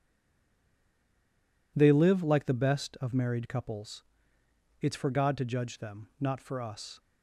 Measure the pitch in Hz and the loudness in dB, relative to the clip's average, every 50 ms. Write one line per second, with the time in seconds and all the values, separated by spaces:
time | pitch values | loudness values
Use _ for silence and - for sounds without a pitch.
0 | _ _ _ _ _ _ _ _ _ _ _ _ _ _ _ _ _ _ _ _ | _ _ _ _ _ _ _ _ _ _ _ _ _ _ _ _ _ _ _ _
1 | _ _ _ _ _ _ _ _ _ _ _ _ _ _ _ 143 147 147 143 143 | _ _ _ _ _ _ _ _ _ _ _ _ _ _ _ 6 8 8 8 8
2 | 160 185 196 185 170 147 151 143 - - 131 117 135 135 143 139 - - - - | 6 6 4 2 2 2 0 2 2 0 -2 0 0 0 0 -2 -4 -12 -10 -8
3 | 135 120 110 127 123 123 120 120 117 - - 123 - - 113 104 104 - - - | -8 -2 -2 -2 0 0 -2 -4 -6 -6 -8 -8 -6 -6 -10 -10 -10 -14 -16 -18
4 | _ _ _ _ _ _ _ _ _ _ _ _ _ _ _ _ - 143 - - | _ _ _ _ _ _ _ _ _ _ _ _ _ _ _ _ -4 -4 -4 -2
5 | - 143 123 139 139 143 139 127 131 117 120 127 120 117 - - 120 107 101 104 | -4 -2 0 0 0 0 0 -2 -4 -4 -2 -4 -4 -6 -8 -12 -12 -12 -12 -14
6 | 107 _ _ _ 139 135 135 131 - - 135 127 120 110 104 - - - - - | -18 _ _ _ -4 -4 -4 -6 -8 -10 -10 -8 -8 -10 -12 -14 -16 -18 -18 -20
7 | _ _ _ _ | _ _ _ _